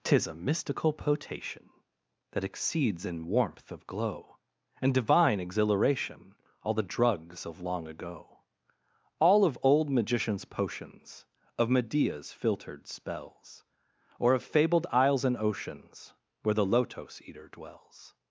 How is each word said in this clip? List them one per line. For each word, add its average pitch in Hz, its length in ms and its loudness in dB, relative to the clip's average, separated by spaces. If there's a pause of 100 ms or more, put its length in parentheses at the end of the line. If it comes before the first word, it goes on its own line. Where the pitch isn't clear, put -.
'Tis 123 220 4
a 85 80 -10
mystical 139 600 -2
potation - 760 -6 (640)
That 92 120 -2
exceeds 98 600 -2
in 82 220 -6
warmth 113 440 -2
of 82 140 -12
glow 104 520 -6 (440)
And 135 120 2
divine 131 460 4
exhilaration 104 960 0 (280)
All 107 100 -2
the 107 100 0
drugs 90 640 -2
of 82 160 -10
long 87 260 -4
ago 85 520 -12 (800)
All 196 260 6
of 135 160 0
old 147 280 4
magicians' 117 560 0
potions - 800 -8 (320)
Of 117 120 0
Medea's 120 640 0
filtered 95 540 -4
spells - 760 -12 (540)
Or 123 160 4
of 123 100 0
fabled 160 480 2
isles 131 320 4
and 127 140 2
oceans - 760 -6 (280)
Where 107 140 2
the 104 100 4
Lotos 101 560 -2
eater 78 280 -16
dwells! - 680 -18 (160)